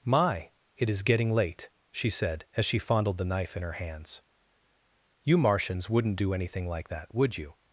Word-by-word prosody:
"My, - - +3 0.3
it 120 - 0
is 100 -2 +2
getting 115 0 +4
late," 110 -7 0 0.2
she - - -1
said 80 -1 +1
as - - +4
she - - +3
fondled 105 -4 +1
the 95 - -1
knife 95 -2 -3
in - - -5
her 85 -1 -6
hands. 80 -3 -6 1.0
"You 165 +4 +6
Martians 100 - +2
wouldn't 115 -3 +2
do 95 0 0
anything 90 0 -4
like 85 -1 -7
that, 90 +4 -10
would 120 -2 +2
you?" 75 -3 -11
95 Hz, 185 wpm, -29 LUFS, 85-110 Hz, 1.0 s, You